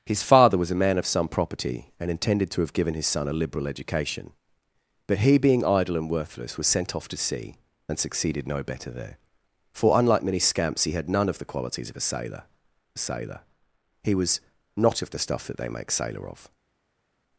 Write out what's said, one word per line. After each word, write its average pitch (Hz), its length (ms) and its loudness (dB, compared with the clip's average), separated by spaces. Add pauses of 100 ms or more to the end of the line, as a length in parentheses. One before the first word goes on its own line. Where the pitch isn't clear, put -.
His - 180 0
father 123 340 8
was 87 140 0
a 90 40 0
man 95 220 2
of 87 80 -2
some 85 220 0
property, 64 720 -4
and 87 100 -4
intended 98 420 0
to - 100 0
have 80 120 -2
given 82 220 0
his 78 120 -4
son 73 200 -2
a 71 60 -2
liberal 76 340 -2
education; 71 680 -6 (720)
but 101 140 2
he, 135 180 6
being 127 260 4
idle 90 320 2
and 80 140 -2
worthless, 78 480 -4
was 76 80 -4
sent - 300 0
off 78 140 -6
to - 80 -8
sea, 55 400 -6 (300)
and 76 120 -2
succeeded 71 480 -2
no 71 160 -2
better 64 260 -8
there; 60 300 -12 (520)
for, 107 280 2
unlike 117 240 4
many 92 160 -2
scamps, - 460 0
he 78 80 -4
had 80 140 -4
none 98 220 2
of 82 80 -4
the - 140 -12
qualities 62 400 -6
of - 40 -18
a - 60 -8
sailor 57 440 -6 (520)
sailor 57 440 -8 (600)
he 101 140 4
was 92 240 0 (360)
"not 110 260 4
of 90 100 -6
the 76 80 -8
stuff - 260 -4
that 60 100 -8
they 60 120 -6
make 57 240 -8
sailor 50 360 -4
of." - 220 -18 (880)